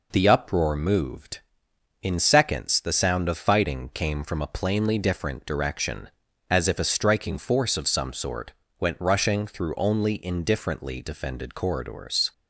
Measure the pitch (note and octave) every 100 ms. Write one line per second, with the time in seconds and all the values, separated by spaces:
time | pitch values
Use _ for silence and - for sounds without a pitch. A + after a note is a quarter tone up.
0 | _ G2 F#2+ B2+ - F2+ D#2 D2+ E2+ G2+
1 | C2+ A#1+ - - _ _ _ _ _ _
2 | F#2+ F2 - D3 D3+ C2+ - - E2+ -
3 | F#2 F2+ F2 E2 - G#2 G#2 - - -
4 | D#2+ D2 - D#2+ D2 - F#2 G#2 G#2+ A2
5 | F#2+ F#2 D2+ C2 - D2 C#2+ - - G#1+
6 | - _ _ _ _ F#2 F2 E2+ D#2+ -
7 | G#2 G#2+ - - - B2 A#2 - C#2 -
8 | C2 - C#2 A#1+ - _ _ _ F2 D#2
9 | F2 G2+ - G#2 G#2 - E2+ - G2+ G#2+
10 | G#2+ G#2+ F#2 F2 E2 G#2+ - D2+ C#2 B1+
11 | B1 D2+ C#2 B1+ B1+ - F#2 D2 A#1+ -
12 | - - - _